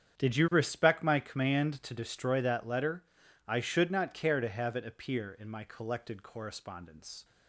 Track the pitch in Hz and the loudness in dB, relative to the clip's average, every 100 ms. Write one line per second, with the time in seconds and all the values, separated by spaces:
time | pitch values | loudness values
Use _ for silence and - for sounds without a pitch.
0 | _ - 135 123 165 170 - - 160 160 | _ 0 0 4 6 6 4 6 6 6
1 | 160 147 - 135 131 139 151 139 - 117 | 2 2 0 -2 2 2 0 -4 -10 -8
2 | 113 - 127 131 123 120 113 123 151 175 | -8 -4 0 2 2 -2 -2 -2 -2 -4
3 | _ _ - _ - 120 - 170 175 190 | _ _ -20 _ -4 -2 0 2 2 2
4 | 175 - 160 147 117 101 120 120 113 - | -2 -2 0 2 0 -2 -2 -2 -8 -12
5 | - 127 101 95 107 110 107 - 113 117 | -4 -4 -4 -10 -12 -12 -12 -10 -6 -6
6 | - 101 - 117 107 - - 90 82 78 | -6 -12 -12 -10 -10 -10 -12 -12 -14 -18
7 | - - - _ | -18 -18 -20 _